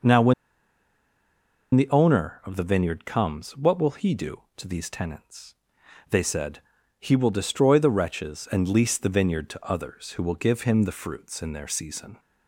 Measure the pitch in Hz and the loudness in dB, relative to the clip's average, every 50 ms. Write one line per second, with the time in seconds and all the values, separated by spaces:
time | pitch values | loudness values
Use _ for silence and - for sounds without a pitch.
0 | - 123 120 120 117 123 127 _ _ _ _ _ _ _ _ _ _ _ _ _ | 6 6 6 6 6 4 2 _ _ _ _ _ _ _ _ _ _ _ _ _
1 | _ _ _ _ _ _ _ _ _ _ _ _ _ _ 131 127 135 - 139 143 | _ _ _ _ _ _ _ _ _ _ _ _ _ _ 4 4 4 4 4 4
2 | 160 170 143 95 76 - - - - 98 92 92 87 87 98 92 90 85 82 - | 6 6 4 2 0 -4 -10 -14 -14 -8 -6 -6 0 2 2 2 2 0 -2 -4
3 | _ - - 117 104 80 76 73 - - - 135 139 165 185 180 156 147 - - | _ -6 -2 -2 -2 -2 -4 -8 -12 -14 -12 0 0 0 2 2 -2 -2 -2 -2
4 | - 196 147 101 - - - - _ _ _ - - 95 90 85 76 - - - | -2 -2 -2 -2 -4 -8 -10 -12 _ _ _ -16 -10 -6 -6 -6 -6 -8 -8 -8
5 | 90 82 76 - _ _ - - - - _ _ _ _ _ _ _ - - - | -6 -8 -8 -12 _ _ -20 -20 -20 -20 _ _ _ _ _ _ _ -20 -20 -20
6 | _ _ - 95 87 - - 82 73 73 73 - _ _ _ _ _ _ _ _ | _ _ 0 0 0 0 -4 -4 -6 -6 -8 -14 _ _ _ _ _ _ _ _
7 | - - 135 131 127 117 95 98 92 - - - 139 131 143 151 151 147 110 98 | 0 0 2 2 2 0 0 0 -4 -4 0 2 4 4 4 4 4 2 2 2
8 | 87 82 - - 78 76 76 - - - - 98 92 90 98 113 117 117 - - | 0 -2 -4 -10 -10 -10 -10 -12 -8 -2 0 0 0 4 4 2 2 2 -2 -2
9 | - 98 92 101 95 90 82 78 76 _ - - - - 95 78 - 64 - _ | -2 0 2 2 2 2 0 -2 -6 _ -14 -14 -6 -4 -4 -4 -4 -10 -14 _
10 | - - - - 87 85 87 82 - 113 120 - - 123 110 110 104 90 - - | -18 -12 -6 -4 -4 -4 -4 0 0 0 0 2 0 2 2 2 2 0 -2 -8
11 | - 87 71 64 _ - - - 87 80 76 76 71 71 - - 80 76 71 - | -10 -10 -10 -10 _ -16 -12 -10 -10 -8 -8 -10 -10 -8 -8 -8 -8 -10 -12 -14
12 | - - 104 - _ _ _ _ _ | -14 -16 -20 -20 _ _ _ _ _